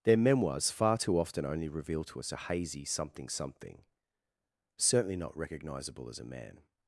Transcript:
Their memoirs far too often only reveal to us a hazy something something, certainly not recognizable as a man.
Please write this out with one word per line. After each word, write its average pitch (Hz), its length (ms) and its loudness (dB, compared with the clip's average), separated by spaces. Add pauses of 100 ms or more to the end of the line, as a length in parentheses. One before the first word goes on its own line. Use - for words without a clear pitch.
Their 113 140 8
memoirs 113 540 4
far 110 260 4
too 92 240 2
often 80 260 -2
only 78 220 -2
reveal 78 380 -4
to - 140 -12
us - 120 -8
a 80 60 -6
hazy 80 480 -4
something 73 420 -6
something, 50 580 -10 (920)
certainly 98 400 4
not 82 180 -6
recognizable 71 760 -8
as 58 100 -12
a 58 100 -12
man. 57 320 -14 (260)